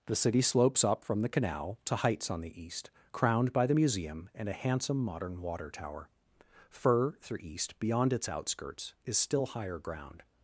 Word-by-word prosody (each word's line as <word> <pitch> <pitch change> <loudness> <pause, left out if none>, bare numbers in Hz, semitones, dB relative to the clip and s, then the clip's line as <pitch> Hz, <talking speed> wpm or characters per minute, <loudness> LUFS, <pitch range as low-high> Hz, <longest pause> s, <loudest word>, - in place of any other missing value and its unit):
The 110 - -1
city 120 +2 +4
slopes 130 -1 +6
up - - +2
from 105 -2 -1
the 120 - 0
canal - - -2
to - - 0
heights - - 0
on 80 - -5
the 80 +1 -12
east, 85 +1 -9 0.2
crowned 120 +2 +2
by 125 -2 +4
the 145 - +4
museum 95 - +1
and 110 - -8
a 100 - -3
handsome 130 +4 -1
modern 90 -8 -5
water 85 -1 -7
tower. - - -11 0.6
Fur 125 +4 +3
through 110 - -8
east, 80 -5 -5
beyond 120 +4 +2
its 120 - -1
outskirts, - - -5
is - - +1
still 140 -3 +2
higher 95 -9 -7
ground. 75 -2 -11
115 Hz, 185 wpm, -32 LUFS, 90-130 Hz, 0.6 s, slopes